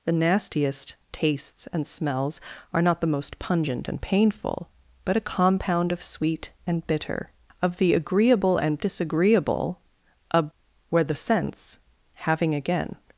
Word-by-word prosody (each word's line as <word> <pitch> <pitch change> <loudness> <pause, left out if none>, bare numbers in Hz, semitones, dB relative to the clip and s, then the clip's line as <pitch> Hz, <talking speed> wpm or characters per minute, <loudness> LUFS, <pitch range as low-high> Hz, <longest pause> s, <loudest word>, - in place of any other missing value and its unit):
The 165 - +1
nastiest 160 -5 +1 0.2
tastes 150 -3 -2
and 155 -4 -2
smells 145 0 -2 0.3
are 165 - +3
not 175 -1 +3
the 165 - +1
most 145 -2 -1
pungent 155 -8 -2
and - - -5
painful, 205 -3 +1 0.4
but 190 +3 +1
a - - +2
compound 185 -3 +2
of 175 0 -3
sweet 160 0 -2 0.2
and 170 -1 -2
bitter, 155 -2 -3 0.3
of 180 0 0
the 185 -2 +4
agreeable 190 +1 +4
and 150 -1 0
disagreeable; 180 0 +1 0.5
a 165 -2 +3 0.4
where 165 0 +4
the 155 0 -2
sense, - - +2 0.4
having 160 -1 0
again. 155 +5 -2
165 Hz, 135 wpm, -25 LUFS, 155-185 Hz, 0.5 s, the